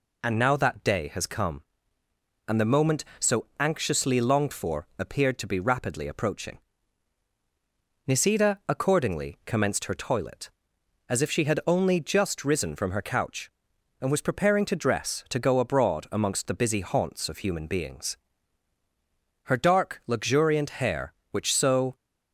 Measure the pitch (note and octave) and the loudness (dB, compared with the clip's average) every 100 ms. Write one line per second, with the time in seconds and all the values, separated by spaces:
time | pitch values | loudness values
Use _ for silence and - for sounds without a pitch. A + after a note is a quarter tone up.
0 | _ _ A#2 A2+ B2+ C#3 C3+ - - G2 | _ _ -2 2 2 4 2 2 0 0
1 | D2 F#2 - - F#2 C#2 _ _ _ _ | -2 -6 -4 -2 -2 -4 _ _ _ _
2 | _ _ _ _ - A2 A2 C#3+ D#3+ D#3 | _ _ _ _ -2 0 4 4 2 0
3 | - - - A#2 - - D3 D#3 - D3 | -6 -4 0 0 -2 -4 -2 -2 -2 -2
4 | C#3 B2+ A#2+ C#3+ D3 - F2 D2+ - - | 2 2 4 2 2 -4 -4 -4 -8 -10
5 | F#2+ - C3+ B2 G2 G2 G2+ B2 G2 D2+ | -6 0 0 -2 -4 -2 0 -2 -4 -6
6 | C#2+ - A2 F2 - - _ _ _ _ | -10 -4 -4 -4 -12 -14 _ _ _ _
7 | _ _ _ _ _ _ _ _ _ _ | _ _ _ _ _ _ _ _ _ _
8 | - C3 G3 G#3+ G#3 G3 - D3 - F#3 | -2 2 2 4 2 2 -4 -2 2 2
9 | B2 E2 C#2+ - - A2+ G#2 G2+ - F#2+ | 2 -2 -6 -12 -4 0 0 -2 -6 -8
10 | - A#2+ C2 - - _ _ _ _ _ | -2 -2 -2 -12 -18 _ _ _ _ _
11 | _ B2 D3 - D3 D3 - F3+ F#3+ F3+ | _ -2 0 0 0 0 2 2 4 2
12 | - G3 G3 - C3+ D3+ E2+ D2 F#2+ G2 | 2 0 0 -2 0 0 0 -2 -2 -2
13 | - B2 F2 - - _ _ _ _ _ | -2 -2 -2 -8 -14 _ _ _ _ _
14 | C3 C#3+ - - G3+ G#3 G3+ F#3 C3 F2+ | -2 0 -2 2 2 2 0 0 0 0
15 | - - - B2+ C3+ B2+ B2 C#3 A2+ D#2 | -2 -8 -6 -2 2 2 2 4 4 2
16 | - G#2 G#2 - - G2 A#2 G#2+ F2 C3+ | -4 -2 0 -2 -6 -2 0 -2 -2 -2
17 | F2 - - D#2+ G2+ E2 D#2 F#2+ C#2 C2 | -2 -6 -10 -4 -4 -4 -2 -4 -4 -8
18 | - - _ _ _ _ _ _ _ _ | -10 -10 _ _ _ _ _ _ _ _
19 | _ _ _ _ - B2+ E3+ F#3+ E3+ - | _ _ _ _ -4 2 4 4 2 -8
20 | - A#2 A2+ C#3 D#3 D3+ C#3+ - A#2+ D2+ | -4 -2 2 2 4 2 -2 -2 -2 -2
21 | C2 _ _ G2+ - - C#3 C3 C3 - | -6 _ _ -4 -2 2 2 2 0 -6
22 | _ _ _ | _ _ _